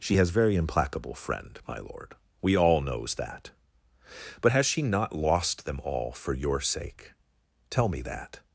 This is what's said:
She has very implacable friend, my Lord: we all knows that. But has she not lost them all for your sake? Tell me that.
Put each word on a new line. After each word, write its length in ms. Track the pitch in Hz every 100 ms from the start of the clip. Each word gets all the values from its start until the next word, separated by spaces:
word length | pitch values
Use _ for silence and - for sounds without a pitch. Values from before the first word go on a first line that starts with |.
She 160 | - 95
has 140 | 87
very 260 | 101 113 95
implacable 580 | 80 - 69 - 62
friend, 460 | - - 50 - - -
my 140 | 57
Lord: 340 | 50 - - - _ _
we 160 | 95 95
all 240 | 85 80
knows 360 | 69 58 58 -
that. 340 | 55 - - _ _ _ _ _ - - - -
But 120 | 120
has 160 | 135
she 160 | 139 -
not 340 | 139 98 110
lost 480 | 78 78 87 87 -
them 160 | - 69
all 260 | 71 64 58
for 220 | 60 -
your 260 | 65 71 69
sake? 540 | - - - - - _ _ _ _ _ _
Tell 180 | - 113
me 140 | 69
that. 400 | - - - - _